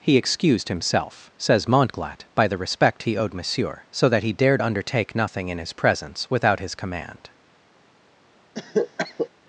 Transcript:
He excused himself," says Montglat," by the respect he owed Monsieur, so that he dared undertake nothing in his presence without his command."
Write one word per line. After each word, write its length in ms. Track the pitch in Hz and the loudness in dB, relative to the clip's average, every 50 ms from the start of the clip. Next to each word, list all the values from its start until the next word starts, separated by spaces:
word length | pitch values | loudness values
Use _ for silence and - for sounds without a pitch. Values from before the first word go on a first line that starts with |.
| - | 4
He 140 | - 143 | 4 4
excused 520 | 123 - - - - - 165 123 92 - - | 4 4 0 -4 0 2 2 2 2 0 -4
himself," 640 | 101 85 - - - 98 76 - - - - - _ | -6 -6 -2 0 0 0 -2 -2 -14 -20 -20 -20 _
says 300 | _ - - 127 104 85 | _ 2 2 2 2 4
Montglat," 580 | - 120 139 135 - - - 80 71 - - - _ _ | 4 4 4 4 2 -2 -8 -10 -10 -10 -16 -20 _ _
by 120 | - 113 | 2 2
the 100 | 98 98 | 2 0
respect 460 | 87 92 - - _ 151 120 - _ - | -4 -6 -8 0 _ 2 2 2 _ -4
he 120 | 117 107 | -2 0
owed 200 | 101 110 98 - | 0 -2 -2 -4
Monsieur, 500 | 90 87 - - - 107 80 - - - _ | -8 -8 -6 -4 -4 -4 -4 -6 -12 -18 _
so 160 | - - - | -2 0 2
that 160 | 131 113 107 | 2 2 2
he 80 | 98 113 | 0 -2
dared 320 | 104 - 135 135 135 123 | 0 2 2 4 4 2
undertake 540 | 120 113 107 101 92 - - 120 101 - - | 0 -2 -2 -4 -4 -2 -2 -2 -2 -2 -2
nothing 340 | 113 110 101 - 101 92 90 | -2 -2 -2 -4 -8 -8 -6
in 80 | 87 | -8
his 160 | 85 82 - - | -8 -10 -12 -6
presence 540 | - - 123 95 - 78 71 87 - - - | 0 2 2 2 2 -4 -12 -12 -12 -6 -4
without 300 | 131 120 - 110 98 95 | -2 2 2 2 2 2
his 160 | 98 92 - | -4 -10 -10
command." 560 | - - 95 90 85 - - 98 - - - _ _ _ _ _ _ _ _ _ _ _ _ _ _ _ _ _ _ _ _ _ _ _ _ _ 214 - - - 214 - - _ - - - - - 156 - _ _ _ | -8 -8 -8 -8 -8 -10 -12 -16 -20 -20 -20 _ _ _ _ _ _ _ _ _ _ _ _ _ _ _ _ _ _ _ _ _ _ _ _ _ -16 -16 -4 -2 -2 -2 -2 _ -8 -8 -8 -6 -6 -6 -6 _ _ _